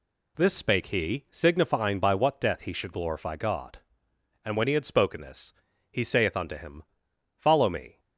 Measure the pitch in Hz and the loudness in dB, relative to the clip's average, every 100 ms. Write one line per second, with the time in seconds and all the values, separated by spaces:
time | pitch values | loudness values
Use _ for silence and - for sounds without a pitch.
0 | _ _ _ - 190 - - 95 - 95 | _ _ _ 0 0 2 0 0 0 -4
1 | 80 127 _ - 165 165 156 127 107 98 | -2 -6 _ 0 2 2 0 2 0 2
2 | 98 98 131 - 117 90 - 92 - - | 2 2 0 0 -2 -2 -6 -8 -8 -6
3 | 85 78 - 78 110 87 62 - _ _ | -4 -4 -6 -4 -4 -4 -8 -20 _ _
4 | _ _ _ _ 107 104 117 151 - - | _ _ _ _ -4 0 2 0 2 2
5 | 98 80 69 - - _ _ _ _ - | 2 0 -14 -10 -10 _ _ _ _ -6
6 | 117 127 107 95 82 76 82 73 - _ | 0 2 2 0 -6 -10 -12 -16 -20 _
7 | _ _ _ _ 151 156 110 80 60 _ | _ _ _ _ 2 4 2 0 -10 _
8 | _ | _